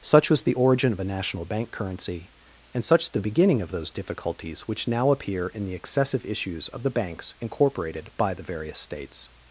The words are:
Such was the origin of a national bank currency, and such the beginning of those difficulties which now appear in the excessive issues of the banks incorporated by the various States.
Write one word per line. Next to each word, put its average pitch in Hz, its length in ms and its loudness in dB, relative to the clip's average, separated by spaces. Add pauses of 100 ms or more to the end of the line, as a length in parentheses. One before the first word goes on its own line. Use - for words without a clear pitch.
Such - 280 6
was 151 120 4
the 131 140 0
origin 127 380 4
of 90 80 -2
a 95 40 -4
national 95 420 -4
bank 107 260 -4
currency, 90 600 -6 (420)
and 120 120 0
such - 260 4
the 107 100 0
beginning 120 400 4
of 85 100 -4
those 82 200 -4
difficulties 85 720 -6
which - 260 -4
now 120 240 2
appear 95 360 0
in 101 180 -6
the 92 100 -4
excessive 135 500 0
issues 90 440 -4
of 117 140 -10
the 135 80 0
banks 90 500 -6
incorporated 85 760 0
by 98 160 2
the 90 100 -8
various 78 360 -8
States. - 500 -8 (220)